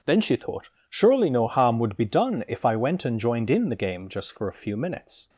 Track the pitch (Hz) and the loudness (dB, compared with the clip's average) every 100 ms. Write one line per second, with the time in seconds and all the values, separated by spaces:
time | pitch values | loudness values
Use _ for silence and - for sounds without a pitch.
0 | - 185 - 123 - - - _ _ - | 2 2 2 0 -2 -10 -14 _ _ 4
1 | 220 269 185 123 113 - 123 117 113 101 | 4 6 2 2 2 4 4 4 -2 -2
2 | 104 156 247 175 - - 127 110 127 180 | 0 0 0 -2 -6 -2 -2 0 0 -2
3 | 131 113 117 117 113 185 214 107 98 90 | -2 -2 0 0 0 0 0 -2 -4 -6
4 | 95 101 - - 101 - - 104 175 - | -8 -10 -10 -8 -8 -6 -8 -6 -6 -8
5 | - - - | -10 -12 -12